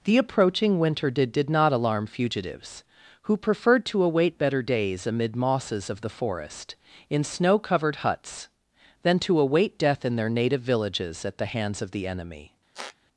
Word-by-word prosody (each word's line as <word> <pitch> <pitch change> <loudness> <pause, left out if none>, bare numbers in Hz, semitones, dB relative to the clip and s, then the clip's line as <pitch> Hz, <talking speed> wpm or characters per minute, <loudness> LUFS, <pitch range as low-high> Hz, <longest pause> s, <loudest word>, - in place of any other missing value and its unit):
The 215 +4 +4
approaching 200 -5 +3
winter 155 -3 +1
did 130 -1 +1
did 145 +4 0
not 155 0 +4
alarm 110 -4 0
fugitives, 110 -4 -6 0.4
who 215 - +1
preferred 215 +4 +3
to 205 -4 +1
await 170 -1 +2
better 140 -3 +1
days 100 -7 -2
amid 115 0 -2
mosses 125 -6 -2
of - - -10
the - - -6
forest, 75 0 -7 0.4
in 145 0 +1
snow 180 +8 +2
covered 160 -7 0
huts, - - -4 0.6
than 175 +1 +4
to 180 -3 +2
await 155 +9 +3
death 145 -4 +1
in 125 -2 -1
their 110 -1 -1
native 120 +4 +1
villages 100 -9 -2
at 100 - -7
the 110 - -3
hands 105 -2 -4
of 100 - -9
the 100 -2 -6
enemy. 85 -5 -11
130 Hz, 170 wpm, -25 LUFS, 110-170 Hz, 0.6 s, The